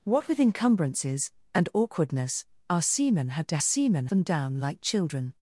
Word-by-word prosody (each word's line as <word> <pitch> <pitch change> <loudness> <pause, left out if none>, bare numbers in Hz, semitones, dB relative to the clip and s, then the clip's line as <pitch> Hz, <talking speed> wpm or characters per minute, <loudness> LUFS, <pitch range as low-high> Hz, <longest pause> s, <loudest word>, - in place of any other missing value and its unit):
What 270 +10 +1
with 310 -2 0
encumbrances 165 - +2 0.2
and 175 -1 +3
awkwardness, 155 - -1 0.2
our 175 -1 +2
seamen 195 - +2
had 155 +3 -5
to 160 - 0
seamen 200 - +2
them 195 +4 +2
down 140 -7 -2
like 140 +6 -5
children. 145 - -2
170 Hz, 150 wpm, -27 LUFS, 135-220 Hz, 0.2 s, and